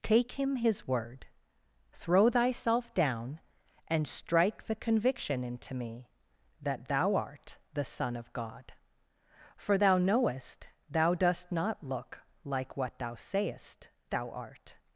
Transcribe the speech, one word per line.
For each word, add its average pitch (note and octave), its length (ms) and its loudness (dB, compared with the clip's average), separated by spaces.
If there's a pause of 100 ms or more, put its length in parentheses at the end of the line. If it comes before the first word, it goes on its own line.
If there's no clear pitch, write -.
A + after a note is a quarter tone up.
Take A#3+ 300 2
him C#4 220 -2
his A#3 320 0
word. B2 400 -4 (640)
Throw F#3+ 360 4
thyself A#3+ 640 0
down, C3 460 0 (480)
and D#3 200 0
strike - 560 0
the A3 120 -4
conviction A3 680 0
into B2 320 -6
me A#2+ 320 -6 (540)
that C3+ 260 -4
thou D3+ 280 2
art A#2+ 420 -4 (160)
the C#3+ 120 0
Son B2 300 -2
of A#2 180 -10
God. A#2+ 400 -8 (840)
For G3+ 200 2
thou F#3+ 200 6
knowest F#3 720 0 (200)
thou D#3+ 240 4
dost F3+ 380 0
not F3 320 -2
look C3 360 -6 (240)
like C3+ 340 -4
what C3 200 -4
thou A#2+ 180 -6
sayest - 760 -4 (200)
thou A#2+ 200 -4
art." - 480 -12 (180)